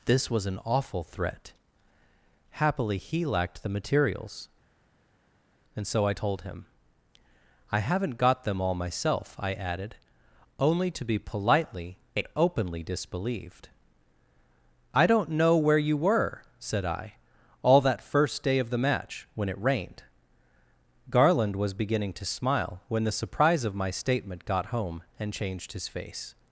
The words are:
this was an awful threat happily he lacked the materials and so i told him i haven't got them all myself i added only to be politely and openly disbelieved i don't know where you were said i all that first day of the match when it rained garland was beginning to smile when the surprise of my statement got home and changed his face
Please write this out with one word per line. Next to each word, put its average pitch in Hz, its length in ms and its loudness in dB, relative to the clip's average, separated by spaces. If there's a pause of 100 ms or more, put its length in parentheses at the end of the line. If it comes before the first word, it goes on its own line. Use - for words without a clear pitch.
this 131 240 2
was 107 160 0
an 95 200 -4
awful 113 380 -2
threat - 500 -6 (960)
happily 123 460 0
he 165 280 -4
lacked 90 380 -2
the 104 60 -2
materials 101 800 -2 (1300)
and 104 120 -6
so 107 180 2
i 101 80 2
told 101 300 -2
him 92 240 -12 (1040)
i 104 80 2
haven't 147 380 0
got 127 280 4
them 95 160 0
all 92 140 0
myself 90 640 -2
i 98 140 -2
added 95 420 -6 (640)
only 175 320 2
to 131 140 -8
be 110 140 0
politely 101 800 0 (180)
and 104 200 -2
openly 95 480 0
disbelieved 95 840 -6 (1200)
i 139 120 6
don't 202 240 2
know 165 280 4
where 151 200 4
you 151 200 2
were 170 460 0 (160)
said 101 260 -4
i 87 300 -4 (460)
all 131 200 8
that 123 200 0
first - 420 0
day 135 160 2
of 117 100 -2
the 120 80 0
match 123 580 -2
when 104 140 0
it 90 120 -6
rained 113 420 -2 (1040)
garland 123 460 4
was 98 180 0
beginning 104 400 -2
to - 120 -10
smile 123 640 -2
when 110 160 0
the 110 80 2
surprise 147 520 2
of 101 120 -2
my 95 160 -2
statement 98 540 -4
got 92 220 0
home 87 360 -4 (160)
and 104 140 -4
changed 95 400 -6
his 92 140 -8
face - 480 -10 (160)